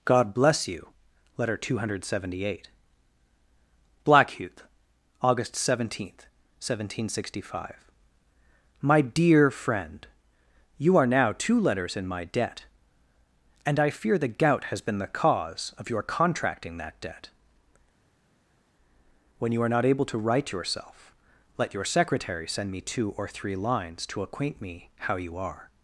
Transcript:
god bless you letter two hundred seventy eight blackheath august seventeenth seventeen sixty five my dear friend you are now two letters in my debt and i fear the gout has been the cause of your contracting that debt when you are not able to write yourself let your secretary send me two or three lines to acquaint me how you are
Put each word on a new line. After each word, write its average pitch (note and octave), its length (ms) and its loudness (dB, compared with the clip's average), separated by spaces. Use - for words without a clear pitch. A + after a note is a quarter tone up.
god B2 300 4
bless C#3+ 340 2
you E2 220 -12
letter A2+ 200 -2
two - 200 -4
hundred G#2 260 -4
seventy F#2 400 -6
eight - 280 -8
blackheath C#3 600 4
august B2 340 2
seventeenth A#2 720 -4
seventeen G#2+ 480 -6
sixty G2+ 380 -8
five - 300 -10
my D3+ 200 6
dear D3 500 6
friend F#2 560 -6
you F3 180 4
are C#3+ 80 6
now A#2+ 320 4
two A#3+ 220 2
letters G2+ 380 0
in F#2+ 100 -4
my F2+ 160 -6
debt G2+ 420 -4
and D3 120 2
i D3 140 4
fear G#3+ 260 0
the D3 120 0
gout C#3 360 2
has G2 160 -4
been G#2 180 -2
the F#2+ 100 -4
cause F#2 680 0
of - 120 -12
your G#2+ 140 -2
contracting G2+ 760 -2
that - 240 -12
debt - 300 -14
when A#2 140 -2
you A#2 100 0
are A#2 80 0
not A#2+ 160 2
able C3+ 180 4
to A#2 140 -4
write A#2 340 0
yourself - 640 -10
let A#2+ 160 -2
your G2 120 -6
secretary A2 640 0
send G2+ 240 -6
me F#2 120 -8
two G#2 340 -4
or G2+ 100 -6
three - 280 -6
lines F#2+ 500 -4
to - 160 -8
acquaint C#3+ 400 -6
me F2 360 -12
how G2+ 200 -4
you F2 220 -8
are F#2 320 -8